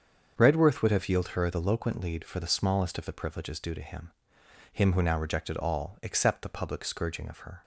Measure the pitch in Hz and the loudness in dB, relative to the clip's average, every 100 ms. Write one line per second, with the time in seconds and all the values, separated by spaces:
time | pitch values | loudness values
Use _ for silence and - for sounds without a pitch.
0 | _ _ _ - 120 160 160 - 110 101 | _ _ _ 6 6 8 4 6 2 2
1 | - 92 87 - 87 85 87 113 - - | 2 0 0 0 0 0 0 0 -2 -4
2 | 87 82 - 92 85 - 98 98 92 - | -4 -4 -6 -8 -4 0 2 2 0 -4
3 | - - 78 - 82 78 85 80 76 78 | -8 -6 -6 -6 -8 -8 -8 -8 -10 -12
4 | 80 _ _ _ _ - - - 98 90 | -14 _ _ _ _ -20 -16 2 2 4
5 | 85 80 78 80 - 82 85 76 76 - | 2 2 0 -4 -4 -4 -2 -2 -4 -10
6 | - - 117 - - - 82 80 - - | -6 2 2 0 -10 -6 -4 -4 -6 -4
7 | 85 - 80 - - 87 | -4 -4 -10 -10 -14 -16